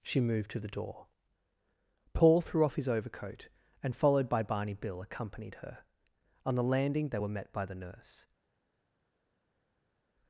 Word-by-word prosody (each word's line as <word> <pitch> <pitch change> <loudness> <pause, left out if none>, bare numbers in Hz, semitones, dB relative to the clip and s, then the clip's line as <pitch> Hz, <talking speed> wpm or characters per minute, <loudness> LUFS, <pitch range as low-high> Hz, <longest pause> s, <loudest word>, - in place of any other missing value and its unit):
She 140 - +1
moved 110 -4 0
to 120 - -4
the 105 - -8
door. 105 - -9 1.1
Paul 165 +1 +8
threw 160 -1 +3
off 145 - -3
his 135 -3 -2
overcoat 110 -3 -5 0.3
and, 130 -3 -2
followed 140 -4 +4
by 110 - +2
Barney 105 -1 -3
Bill, 100 -3 -7
accompanied 105 +2 -10
her. - - -14 0.6
On 130 - 0
the 125 - +2
landing 140 +4 +1
they 105 - -3
were 105 0 -2
met 100 -2 -7
by 100 -2 -3
the 95 0 -10
nurse. 90 -1 -13
115 Hz, 150 wpm, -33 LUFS, 105-135 Hz, 1.1 s, Paul